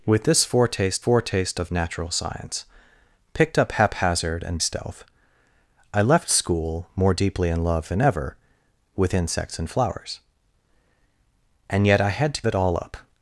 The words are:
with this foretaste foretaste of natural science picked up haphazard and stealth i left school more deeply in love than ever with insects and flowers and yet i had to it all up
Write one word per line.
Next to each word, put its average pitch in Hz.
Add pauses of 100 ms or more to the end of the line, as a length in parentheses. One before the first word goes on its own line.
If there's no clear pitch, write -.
with 107
this 160
foretaste 107
foretaste 113
of 87
natural 85
science - (680)
picked -
up 131
haphazard 85
and 82
stealth - (880)
i 104
left 143
school 82
more 95
deeply 92
in 82
love 82
than 85
ever 78 (600)
with 92
insects 85
and 82
flowers - (1500)
and 101
yet 101
i 101
had 143
to -
it 110
all 92
up - (240)